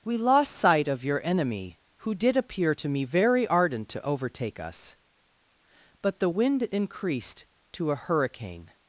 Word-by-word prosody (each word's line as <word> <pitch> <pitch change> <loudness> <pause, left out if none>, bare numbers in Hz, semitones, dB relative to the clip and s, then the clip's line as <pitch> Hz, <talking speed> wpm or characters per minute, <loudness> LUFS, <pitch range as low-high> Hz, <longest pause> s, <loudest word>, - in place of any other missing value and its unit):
We 235 +1 -2
lost 265 +5 +4
sight 160 -6 +4
of 135 -3 -2
your 145 +1 -1
enemy, 120 - -2 0.2
who 220 -1 -4
did 245 +6 +2
appear 180 -11 +1
to 150 - -7
me 140 -1 -1
very 225 - +3
ardent 170 - +1
to - - -9
overtake 130 -7 -4
us. 80 0 -12 1.1
But 200 -1 -1
the 190 - +2
wind 240 +9 +1
increased 190 - -4 0.3
to 160 -3 -3
a - - +1
hurricane." 115 - -3
160 Hz, 155 wpm, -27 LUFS, 125-205 Hz, 1.1 s, lost